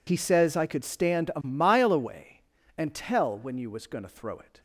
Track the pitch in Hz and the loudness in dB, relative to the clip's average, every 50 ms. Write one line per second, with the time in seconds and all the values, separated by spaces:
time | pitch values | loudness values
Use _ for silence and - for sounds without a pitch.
0 | _ - 180 170 - - 185 170 170 160 - 175 160 160 - 143 123 - - - | _ -2 -2 -2 2 4 6 6 6 4 4 -2 -2 -2 -2 -4 -4 -6 -4 -2
1 | 180 175 175 170 165 - - 147 131 127 131 143 165 190 220 254 254 220 180 147 | 0 0 2 0 -2 -2 -4 -6 -6 -6 -2 2 4 4 6 6 6 4 4 2
2 | 120 107 95 80 - - - _ _ _ _ _ _ _ _ - 160 151 - - | 0 -4 -10 -12 -20 -20 -20 _ _ _ _ _ _ _ _ -6 -6 -6 -6 -10
3 | - - 247 233 165 120 101 104 117 135 127 127 123 113 104 113 - - - 117 | -6 -2 0 2 2 2 -2 -4 -6 -8 -8 -6 -8 -8 -8 -10 -10 -10 -10 -10
4 | 98 90 - - - 110 87 - - _ _ - | -10 -12 -16 -10 -8 -8 -8 -8 -14 _ _ -20